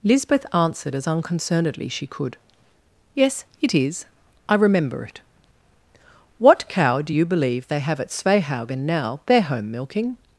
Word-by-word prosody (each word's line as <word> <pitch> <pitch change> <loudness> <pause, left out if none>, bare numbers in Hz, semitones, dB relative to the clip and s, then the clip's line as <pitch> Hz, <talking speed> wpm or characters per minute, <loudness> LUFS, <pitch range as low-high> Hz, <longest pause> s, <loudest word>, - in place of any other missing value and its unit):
Lisbeth 275 +5 +3
answered 165 -4 0
as 135 +2 -6
unconcernedly 165 0 -2
she - - -6
could, - - -8 0.8
"Yes, 270 -1 +1 0.2
it 290 - +1
is; 145 +3 0 0.4
I 210 - +6
remember 195 - +2
it." - - -16 1.2
"What - - +7
cow 125 +3 +2
do 155 +1 -6
you 160 +3 +2
believe 130 -8 -1
they 150 -1 -2
have 150 0 -3
at - - -7
Svehaugen 140 - 0
now 160 -4 -2
their 245 -2 +6
home 125 - -5
milking?" 210 - -5
160 Hz, 145 wpm, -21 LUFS, 135-205 Hz, 1.2 s, What